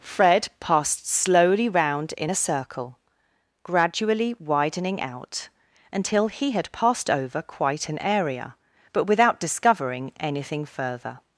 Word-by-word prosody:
Fred 190 +1 +4
passed 155 -4 +1
slowly 185 +5 +4
round 155 -5 0
in 155 +3 -4
a 185 - -1
circle, 130 -6 -3 0.7
gradually 215 +7 +1
widening 155 +5 -1
out, 125 -1 -8 0.4
until 205 +2 +1
he 280 +5 -3
had 175 -5 -3
passed 235 +1 +1
over 135 +3 -2
quite 150 0 -3
an 155 -1 -5
area, 190 -11 -2 0.4
but - - +1
without 225 +3 +4
discovering 135 - 0
anything 150 0 -5
further. 125 -4 -8
165 Hz, 120 wpm, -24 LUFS, 145-200 Hz, 0.7 s, Fred